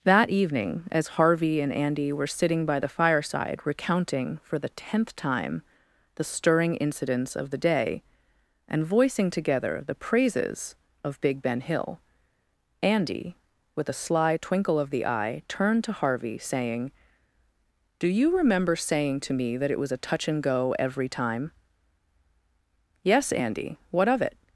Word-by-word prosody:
That 200 +4 +7
evening, 185 -4 0
as 160 +1 -1
Harvey 160 -2 +5
and 140 -2 -1
Andy 145 0 -1
were 145 0 -2
sitting 165 0 +1
by 145 -2 +1
the 145 - -2
fireside 160 -1 +1
recounting 150 -2 -1
for 155 - -4
the - - -5
tenth 220 +1 -3
time - - -2 0.5
the - - -3
stirring 170 0 +3
incidents 130 -3 -2
of 135 - -6
the 135 - -3
day, 165 +3 +1 0.7
and 155 0 -1
voicing 220 +1 +3
together 155 -7 -1
the - - -4
praises 240 0 0 0.3
of 145 -1 -6
big 135 -2 0
Ben 125 -1 -1
Hill, - - -4 0.8
Andy, 185 -3 0 0.4
with 150 - -3
a 140 - -4
sly 160 -1 +2
twinkle 185 -2 0
of 145 -1 -2
the 135 - -2
eye, 115 +4 -2
turned 215 +3 +2
to 225 - -4
Harvey, 125 - -2
saying, 125 0 -3 1.1
"Do 170 - +1
you 260 - +4
remember 185 - +4
saying 145 -4 0
to 135 - -3
me 125 -2 -1
that 140 +3 -1
it - - -1
was 140 - -3
a 130 - -1
touch 160 +6 -3
and 155 -2 0
go 130 -3 +1
every 130 0 -1
time?" 125 +4 -3 1.5
"Yes, 235 +9 +5
Andy; - - -3
what 185 +5 +4
of 260 +1 +4
it?" - - -3
155 Hz, 155 wpm, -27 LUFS, 135-180 Hz, 1.5 s, That